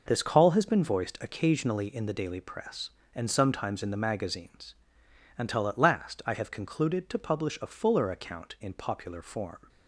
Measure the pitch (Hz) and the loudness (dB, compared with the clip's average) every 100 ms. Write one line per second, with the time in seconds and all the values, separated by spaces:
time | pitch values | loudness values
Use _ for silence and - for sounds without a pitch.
0 | - 117 - 151 175 180 202 214 156 95 | 2 0 6 8 8 6 4 2 2 0
1 | 90 - - - 165 156 123 104 101 123 | -2 -8 -12 0 2 2 2 0 -2 -4
2 | 107 101 92 92 - - - - - _ | -4 -4 -4 -6 -8 -12 -12 -12 -12 _
3 | _ 131 117 - 135 - 101 101 101 101 | _ -6 0 4 4 2 -4 -4 -4 -2
4 | 110 104 95 90 85 - - - _ _ | 0 0 -2 -6 -10 -18 -20 -20 _ _
5 | _ - - - 117 117 104 113 160 98 | _ -20 -16 -6 -2 0 0 4 4 4
6 | - - - 110 107 - 98 - 156 185 | -6 -8 -4 -4 -4 -6 -8 0 0 0
7 | 180 226 - 156 156 - - - 220 214 | -2 -6 0 0 0 -4 -10 0 2 4
8 | 101 90 - 85 - - 101 - - 107 | 2 -4 -8 -10 -12 -12 -10 -6 -4 -4
9 | 90 85 - 113 92 82 - _ | -6 -12 -8 -6 -6 -10 -20 _